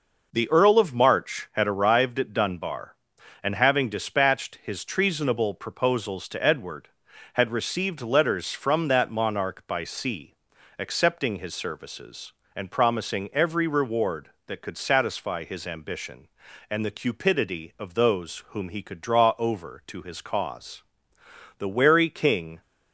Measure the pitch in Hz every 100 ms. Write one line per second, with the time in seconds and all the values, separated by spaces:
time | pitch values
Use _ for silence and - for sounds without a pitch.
0 | _ _ _ 117 117 160 208 220 190 120
1 | 131 98 - - - - 104 98 101 117
2 | 127 120 117 107 101 87 85 65 - _
3 | _ _ - - 101 101 131 139 127 98
4 | - 147 139 135 - - - 98 - -
5 | 196 151 143 113 107 95 - - 127 123
6 | 104 92 - - 135 156 90 73 _ _
7 | _ - - - 120 117 - - 190 160
8 | 117 135 143 95 - - 135 156 160 131
9 | 120 110 113 104 95 - - 87 82 -
10 | 131 92 - _ _ _ - - 101 -
11 | 170 - 131 95 90 - 87 78 - -
12 | 58 - - _ _ - 95 - 120 117
13 | - 101 98 139 165 165 165 147 131 113
14 | 101 80 69 _ - 98 - 85 - 135
15 | 117 - 104 87 85 92 90 82 78 90
16 | - 62 69 _ - - - 107 107 -
17 | 123 110 190 160 95 87 80 _ 98 87
18 | 120 95 82 - - 107 92 104 - 87
19 | 117 117 113 - 117 104 78 65 - 92
20 | 87 82 - 107 82 58 - - _ _
21 | _ _ - - - _ 98 107 143 165
22 | 165 - 151 101 82 82 _ _ _